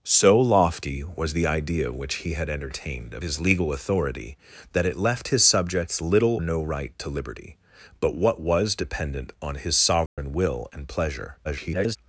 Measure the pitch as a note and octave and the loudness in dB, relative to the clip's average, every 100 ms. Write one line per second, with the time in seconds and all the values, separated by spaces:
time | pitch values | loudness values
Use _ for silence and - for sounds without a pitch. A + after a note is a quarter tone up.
0 | - - G2 G#2+ B2+ G2 E2+ - - C#2 | 2 6 8 8 6 6 4 2 -6 -6
1 | D2 E2 D#2+ D#2+ D#2+ D#2 D2+ E2 C2 B1+ | -6 -4 -2 0 2 0 0 -2 -2 -4
2 | C#2 - E2+ D#2 D2 D2 C#2+ - D#2 C2 | -6 -6 -4 -4 -4 -4 -6 -8 -8 -8
3 | A1+ A#1+ D#2+ C#2+ F2 F#2 D#2+ C#2 - F#2+ | -10 -8 -6 -2 0 2 0 -2 0 0
4 | C#2+ B1+ G#1+ - - - - F2 E2+ D2 | 0 -4 -12 -16 -20 -20 -2 0 0 0
5 | A2 B2 - B2+ - G2+ F2 F2+ E2+ - | -2 -2 -2 2 4 4 0 -2 -4 -4
6 | E2 G2+ A#2 A#2 E2 E2 D#2 D2 C2+ - | 2 4 4 2 0 -2 -2 -4 -6 -8
7 | D2+ C#2+ - - - - _ - - - | -6 -6 -8 -12 -16 -20 _ -20 -20 -2
8 | D#2+ D#2+ G#2+ - D#2+ E2+ G#2+ - F2+ - | -2 2 2 2 2 2 2 -2 -4 -4
9 | D2 C#2 B1 _ D2 C#2 - D2+ - E2+ | -4 -6 -8 _ -8 -6 -2 2 4 2
10 | E2 - C#2 D2+ F2+ A#1+ A#1 - C#2+ - | 0 -4 -6 0 0 0 -8 -12 -8 -4
11 | D#2+ C#2 G1+ - D2+ C#2+ - E2 G#2+ A2 | -4 -4 -12 -10 -8 -6 -4 -2 -2 -2